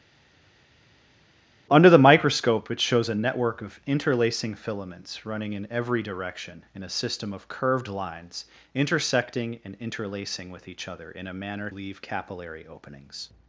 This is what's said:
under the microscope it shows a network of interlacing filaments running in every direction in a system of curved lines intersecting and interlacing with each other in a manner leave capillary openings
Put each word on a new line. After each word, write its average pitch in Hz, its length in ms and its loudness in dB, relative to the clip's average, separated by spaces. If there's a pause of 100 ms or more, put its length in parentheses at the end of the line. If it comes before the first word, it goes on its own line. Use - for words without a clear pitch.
(1700)
under 170 200 10
the 165 80 12
microscope 135 720 6
it 117 100 -4
shows 117 300 2
a 107 40 -2
network 117 460 -2
of 101 260 -14
interlacing 120 680 0
filaments 95 720 -10
running 107 260 -6
in 101 180 -8
every 120 300 -2
direction 90 640 -10 (100)
in 98 80 -12
a 92 60 -12
system 104 460 -6
of - 120 -14
curved 131 420 -2
lines 90 580 -10 (280)
intersecting 127 920 -2
and 98 120 -12
interlacing 101 680 -8
with 90 180 -16
each 90 220 -14
other 82 220 -14
in 92 160 -12
a 90 80 -10
manner 101 340 -8
leave 98 340 -12
capillary 87 720 -10
openings 69 580 -18 (180)